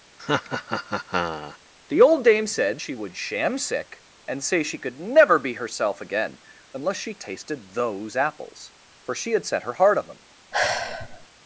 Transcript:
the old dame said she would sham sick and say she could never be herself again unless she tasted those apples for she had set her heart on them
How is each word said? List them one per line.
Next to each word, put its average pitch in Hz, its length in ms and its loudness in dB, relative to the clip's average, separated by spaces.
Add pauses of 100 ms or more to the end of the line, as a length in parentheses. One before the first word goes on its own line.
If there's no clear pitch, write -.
(1900)
the 160 140 6
old 294 200 8
dame 214 240 6
said 120 360 -2
she 135 160 -8
would 101 200 -10
sham 147 420 -2
sick - 440 -6 (240)
and 135 160 -6
say 165 220 0
she - 140 -6
could 127 200 -8
never 208 400 6
be 127 140 -2
herself 110 480 -2
again 95 400 -2 (340)
unless 156 220 -2
she 220 180 -8
tasted 101 560 -10
those 107 460 -4
apples - 560 -4 (320)
for 123 100 -4
she - 160 -6
had 214 160 0
set 95 160 0
her 120 120 -6
heart 190 240 6
on 131 120 -2
them - 160 -20 (1200)